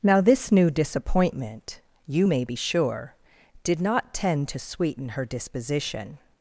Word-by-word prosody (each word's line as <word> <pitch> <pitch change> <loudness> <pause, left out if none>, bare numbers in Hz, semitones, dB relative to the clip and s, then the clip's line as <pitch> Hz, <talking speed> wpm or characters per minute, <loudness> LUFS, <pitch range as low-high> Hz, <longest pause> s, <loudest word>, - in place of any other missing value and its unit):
Now 195 -1 +7
this 250 +5 +5
new 180 -5 +7
disappointment, 140 -5 -2 0.3
you 170 +8 +2
may 130 -9 +2
be 120 0 -7
sure, 120 - -1 0.5
did 175 -1 +1
not 250 +5 0
tend 155 -8 -1
to 135 - -6
sweeten 135 -6 -5
her 130 +4 -4
disposition. 130 +3 -6
155 Hz, 140 wpm, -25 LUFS, 130-190 Hz, 0.5 s, Now